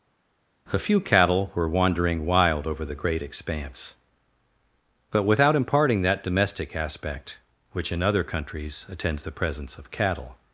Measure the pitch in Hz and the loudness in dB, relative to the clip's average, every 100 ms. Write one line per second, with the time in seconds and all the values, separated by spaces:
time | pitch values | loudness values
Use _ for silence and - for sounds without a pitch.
0 | _ _ _ _ _ _ - 98 - 208 | _ _ _ _ _ _ -4 -4 2 0
1 | - 98 87 92 98 - 82 87 92 87 | 4 4 6 4 0 -2 0 4 2 2
2 | 87 82 80 90 87 76 78 76 73 71 | 0 0 2 4 4 2 -4 -6 -6 -4
3 | 87 82 73 - - 78 69 - - _ | -4 -4 -6 -10 -6 -6 -6 -10 -10 _
4 | _ _ _ _ _ _ _ _ _ _ | _ _ _ _ _ _ _ _ _ _
5 | _ 110 101 107 143 151 123 143 147 107 | _ 0 4 4 4 4 2 2 4 4
6 | 90 95 - 90 101 - 78 80 78 - | 2 0 0 2 2 -2 -6 -4 -6 -6
7 | 78 71 - - _ _ _ 92 - 85 | -6 -8 -12 -18 _ _ _ -8 -4 0
8 | 95 101 82 80 73 80 76 - - 92 | 2 2 -2 -6 -6 -8 -8 -10 -12 -6
9 | 85 76 - - 85 76 69 - - - | -4 -4 -8 -4 -4 -4 -10 -12 -14 -2
10 | 101 87 65 - _ | 0 0 -8 -18 _